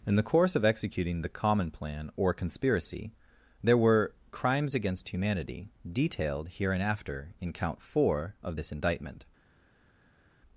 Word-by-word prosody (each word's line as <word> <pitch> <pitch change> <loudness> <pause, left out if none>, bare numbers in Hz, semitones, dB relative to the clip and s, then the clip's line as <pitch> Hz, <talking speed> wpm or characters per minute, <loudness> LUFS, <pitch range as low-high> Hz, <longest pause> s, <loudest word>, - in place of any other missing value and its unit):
In 100 - +2
the 105 - +5
course 170 +11 +4
of 110 - +3
executing 90 -6 +1
the 90 - -5
common 105 -5 +1
plan 75 0 -9
or 95 -2 +2
conspiracy 85 -3 -1 0.5
there 120 +3 +7
were 110 -3 +5 0.2
Crimes 135 +3 +2
against 100 -8 -2
Humanity 95 -1 -3 0.2
detailed 80 - -1
hereinafter 95 -5 -2
in 85 -3 -6
Count - - -4
Four 75 +7 +1
of 90 -4 -7
this 75 - -6
Indictment. 75 0 -3
95 Hz, 130 wpm, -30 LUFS, 80-110 Hz, 0.5 s, there